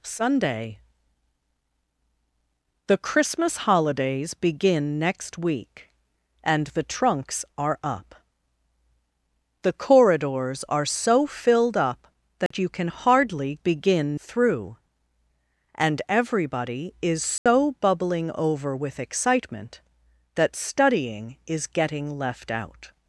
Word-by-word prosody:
Sunday 130 - -2 2.1
The 200 - +5
Christmas 310 - +1
holidays 145 - +1
begin 155 -3 0
next 175 +5 -3
week 165 - -5 0.5
and 150 -1 +1
the 160 +3 -3
trunks 225 - -1
are - - -1
up. - - -7 1.5
The 185 - +1
corridors 145 - +4
are 150 0 0
so 240 - +3
filled 235 -3 +2
up 130 -1 -1 0.3
that 180 +4 -3
you 185 -2 0
can 180 0 -5
hardly 170 - +2
begin 155 -2 0
through, 235 - -1 1.0
and 155 -1 0
everybody 165 - -1
is 165 -3 0
so 260 +3 +3
bubbling 180 -4 0
over 150 -3 -2
with 140 0 -7
excitement 125 - -2 0.5
that - - +1
studying 130 - 0
is 160 -2 -4
getting 150 -3 -3
left 125 -3 -6
out. 115 -5 -8
160 Hz, 100 wpm, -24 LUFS, 140-215 Hz, 2.1 s, The